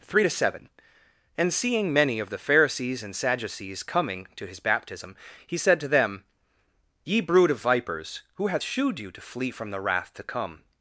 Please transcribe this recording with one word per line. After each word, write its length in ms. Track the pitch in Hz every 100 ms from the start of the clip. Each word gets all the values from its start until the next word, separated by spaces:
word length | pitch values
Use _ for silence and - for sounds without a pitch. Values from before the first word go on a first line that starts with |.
Three 220 | - 202
to 80 | 190
seven. 400 | - 107 - - _ _ _ _ _ _ -
And 160 | 175
seeing 400 | - 240 233 196
many 260 | 143 143 110
of 100 | 104
the 80 | 120
Pharisees 640 | - 147 147 - 127 127
and 120 | 104 95
Sadducees 680 | 131 123 107 - 98 95
coming 440 | - 175 143 92 95 -
to 100 | 95
his 140 | 92
baptism, 560 | 110 113 - 95 92 95 - - -
he 120 | 170
said 220 | 190 170
to 60 | 143
them: 360 | 139 110 101 _ _ _ _ _ _ _ _
Ye 160 | - 180
brood 300 | 147 180 175
of 100 | 123
vipers, 600 | 120 127 - 80 80 - _ -
who 120 | 202
hath 160 | 170
shewed 380 | - - 277 180
you 120 | 101
to 100 | -
flee 300 | - 123 127
from 200 | - 107
the 100 | 98
wrath 320 | 98 90 -
to 100 | -
come? 400 | - 123 98 78 _ _